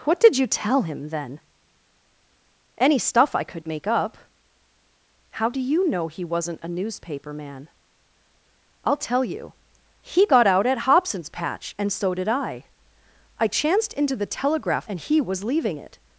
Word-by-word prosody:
"What 330 +4 +2
did 460 - +8
you 265 -1 +2
tell 255 +6 +2
him, 150 - -7
then?" 145 -3 -7 1.4
"Any 280 +2 +4
stuff 255 +2 +3
I - - +1
could 165 -3 -12
make 155 +1 -6
up." 230 +2 0 1.1
"How 220 - -1
do 265 - -4
you 310 +9 +1
know 175 - -1
he 165 +3 -8
wasn't 170 0 -4
a 170 +1 -6
newspaper 160 -7 -7
man?" 145 0 -12 1.1
"I'll 285 - +2
tell 255 -2 0
you. 430 - -8 0.5
He 380 +3 +3
got 250 - +6
out 190 +1 +4
at 260 +1 0
Hobson's 245 - +3
Patch, 170 -1 -6
and 205 -1 -1
so 190 -3 -1
did 185 +2 -4
I. 245 +6 -2 0.7
I 225 - +3
chanced 350 - +1
into 285 -2 0
the 205 - -3
telegraph 285 -1 -2
and 200 -4 -5
he 305 - +2
was 190 -7 -3
leaving 285 +9 -1
it. - - -16
220 Hz, 165 wpm, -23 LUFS, 170-275 Hz, 1.4 s, did